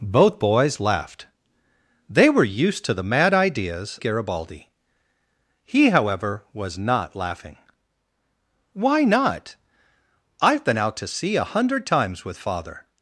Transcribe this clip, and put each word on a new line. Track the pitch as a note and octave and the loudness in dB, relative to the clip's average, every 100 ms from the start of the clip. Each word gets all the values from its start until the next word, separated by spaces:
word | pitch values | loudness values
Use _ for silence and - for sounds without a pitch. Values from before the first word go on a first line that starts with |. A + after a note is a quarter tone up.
Both | G#2 G#2+ G#3 - | 2 4 4 4
boys | G#2 A2 C#3+ - | 2 2 2 0
laughed; | G2+ F#2 - - - _ _ _ _ _ _ _ _ | -2 -2 -4 -18 -20 _ _ _ _ _ _ _ _
they | A2+ D4 | 4 6
were | C#4+ | 6
used | A#2 G2 F#3 - | 0 0 -2 -2
to | - | -4
the | F#2 | -4
mad | F#2 B2+ F3+ | -2 0 2
ideas | F#3+ F#3+ B2+ F2+ E2+ G2+ - | 2 0 -2 -6 -6 -10 -8
Garibaldi. | A#2 A2 G2+ F2 E2 D#2 _ _ _ _ _ _ _ _ _ _ | -6 -4 -4 -6 -8 -14 _ _ _ _ _ _ _ _ _ _
He, | _ C4+ C#4+ | _ 2 4
however, | E3+ G#2 F#2+ G#2 G#2+ _ | 4 2 -2 -4 -6 _
was | A2 F#2+ F2+ | -10 -8 -4
not | G#2 B2 E2+ G2 | -2 -2 -2 -6
laughing. | F2+ F2 E2+ - _ _ _ _ _ _ _ _ _ _ _ | -6 -8 -14 -20 _ _ _ _ _ _ _ _ _ _ _
"Why | F#3 A#3+ D4+ | -2 0 2
not? | C4+ A3+ C4+ E2+ - - _ _ _ _ _ _ _ _ | 4 4 2 -4 -12 -20 _ _ _ _ _ _ _ _
I've | G#3+ D4 | 2 2
been | C#3+ A2 | 0 0
out | G#2+ - | -2 -4
to | F#2+ | -10
sea | - F3+ F3 | -6 -4 -2
a | G2+ | -2
hundred | G#3 B3 C4+ - | -2 -2 -2 0
times | D3+ G2+ F2+ G2 | 0 0 -6 -10
with | - | -8
father. | G#2+ F2+ E2 - _ _ | -6 -6 -8 -18 _ _